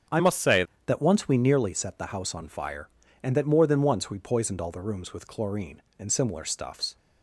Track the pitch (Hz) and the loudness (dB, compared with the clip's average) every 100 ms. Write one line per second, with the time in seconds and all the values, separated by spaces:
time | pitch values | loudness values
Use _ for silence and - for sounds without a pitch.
0 | _ 160 175 - 143 98 90 _ - 120 | _ 2 4 4 4 4 2 _ -4 2
1 | 151 202 - 131 127 139 104 85 98 - | 4 4 4 2 4 2 0 -4 -8 -8
2 | 85 98 92 85 80 - 71 73 76 _ | -8 -6 -8 -10 -10 -8 -8 -8 -14 _
3 | _ _ 135 127 143 151 156 143 143 104 | _ _ -2 0 4 4 6 4 2 0
4 | - 101 - 120 110 92 85 90 101 98 | -4 -10 -2 -2 -2 -4 -6 -6 -6 -6
5 | 87 87 - - 104 104 85 - _ _ | -8 -14 -12 -6 -4 -4 -8 -14 _ _
6 | 101 - 123 80 76 - 64 - - - | -4 0 0 -2 -8 -8 -8 -8 -8 -8
7 | _ _ | _ _